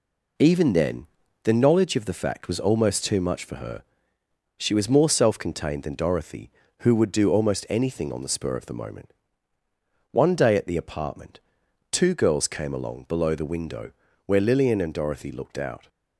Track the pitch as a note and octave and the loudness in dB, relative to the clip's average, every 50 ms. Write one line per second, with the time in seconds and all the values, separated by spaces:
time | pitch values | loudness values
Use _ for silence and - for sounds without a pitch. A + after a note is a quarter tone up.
0 | _ _ _ _ _ _ _ _ C3 D#3+ F3+ E3+ F3 C3 F#2+ E2 D2+ B1 A#1 A#1+ | _ _ _ _ _ _ _ _ 6 6 6 4 2 4 4 2 2 0 -4 -8
1 | - _ _ _ _ _ _ _ _ A2 A2+ A#2 B2+ C#3+ E3 F#3 F#3+ - - B2+ | -14 _ _ _ _ _ _ _ _ 2 4 6 6 6 6 4 2 0 -2 -4
2 | G2+ - F2 - - C#2+ - - - - F2 - - F#2+ A2 A2+ A2+ G#2 - - | -4 -4 -8 -4 -4 -6 -6 -6 -8 -6 -6 0 2 2 2 4 2 0 0 -2
3 | - - G#2+ G2 F2+ F2 F2 - - - C#2 B1 A#1+ A#1 A1+ - _ _ _ _ | -2 -2 -2 0 0 -2 -4 -6 -8 -12 -12 -10 -10 -10 -12 -12 _ _ _ _
4 | _ _ _ _ _ _ _ _ _ _ _ _ - - G#2 G#2 G2+ A2 C3+ C#3+ | _ _ _ _ _ _ _ _ _ _ _ _ -4 0 0 0 2 4 4 4
5 | D#3 D3+ - - B2 A2 - - - E2+ D#2 - - D2+ D2 C#2+ C#2+ D2+ C#2+ - | 6 4 4 4 4 2 2 0 -6 -8 -6 -4 -6 -4 -6 -6 -6 -8 -6 -4
6 | D#2+ E2 F2+ E2+ D#2 - - - G#1+ - _ _ _ _ _ _ - A#2+ A#2+ A2 | -2 -2 -2 -2 -4 -8 -14 -16 -16 -16 _ _ _ _ _ _ 2 4 4 4
7 | A2+ G2+ - G#2+ G#2 F#2 D#2+ G#2+ A2 G#2+ G2 - - - F#2+ A2+ C3 C3 - - | 2 2 2 2 2 4 4 2 2 2 -2 -2 -4 -4 -2 -2 -2 -4 -4 -6
8 | D2+ C#2+ B1 B1 C2+ - - - - C#2 B1+ A#1+ - - C2 A#1 A1 G#1 G#1 G1+ | -8 -6 -6 -8 -6 -6 -8 -6 -4 -6 -6 -6 -8 -10 -10 -10 -10 -12 -14 -16
9 | - _ _ _ _ _ _ _ _ _ _ _ _ _ _ _ _ _ _ _ | -18 _ _ _ _ _ _ _ _ _ _ _ _ _ _ _ _ _ _ _
10 | _ _ - - C#3 F3 F#3 D#3+ D3 A#2 G#2 F#2+ - - F2 E2 - - - E2 | _ _ 2 2 4 4 4 4 4 4 4 2 0 -2 -4 -4 -6 -6 -8 -8
11 | D2+ C#2 - - - - - - _ _ _ _ _ _ _ _ _ _ - - | -8 -8 -8 -12 -16 -20 -20 -20 _ _ _ _ _ _ _ _ _ _ -2 0
12 | F#3 F3+ F3+ - A#2 F2+ D2+ C#2+ - - - - D2+ C#2+ C#2 B1+ B1+ A#1 A#1+ C2 | 2 0 2 2 2 2 2 2 -2 -4 -6 -6 -6 -6 -6 -6 -8 -8 -10 -12
13 | B1 _ E2 E2+ E2 D#2+ D#2+ C#2+ D#2 D2 F2 E2 E2+ D2+ B1+ A1+ A1 A1 _ _ | -8 _ -4 -2 0 0 0 -2 -4 -6 -4 -6 -6 -8 -10 -10 -12 -14 _ _
14 | _ _ _ _ _ - G2 G2 G2+ A2 B2+ C3+ C3+ B2+ A2+ G2+ F2 D#2+ D2+ E2+ | _ _ _ _ _ 0 0 2 2 2 2 2 2 2 2 0 -2 -2 -4 -4
15 | D2+ D2+ D2 - - C#2 B1 B1+ C2+ _ - C#2 C#2 C2 A1+ - - _ _ _ | -4 -4 -4 -6 -8 -12 -10 -10 -14 _ -8 -8 -8 -8 -8 -12 -18 _ _ _
16 | _ _ _ | _ _ _